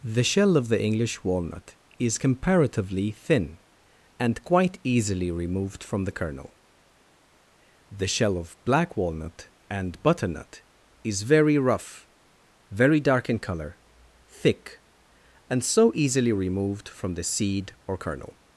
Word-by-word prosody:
The 120 0 0
shell 200 +5 +5
of 120 -5 0
the 115 - +2
English 110 +2 -1
walnut 90 -4 -4 0.2
is 115 -3 +1
comparatively 120 - +1
thin 110 - -1 0.6
and 120 -2 -1
quite 180 +2 +3
easily 105 -8 0
removed 95 +3 -5
from 100 -4 -4
the 100 - -5
kernel. 70 -8 -8 1.4
The 95 -2 -4
shell 100 -2 +2
of 85 -1 -11
black 145 +8 +2
walnut 80 -1 -6 0.2
and 90 -4 -6
butternut - - -1 0.4
is 105 -2 -2
very 150 +2 +6
rough, 130 -3 -1 0.6
very 135 +9 +5
dark 130 -4 +2
in 115 -4 0
color, 80 -6 -8 0.5
thick, - - -2 0.7
and 125 0 0
so 225 - +6
easily 135 -5 +2
removed 100 +1 -3
from 90 -4 -7
the 85 - -7
seed 100 0 -1
or 95 -1 -5
kernel. - - -9
110 Hz, 130 wpm, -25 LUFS, 95-130 Hz, 1.4 s, very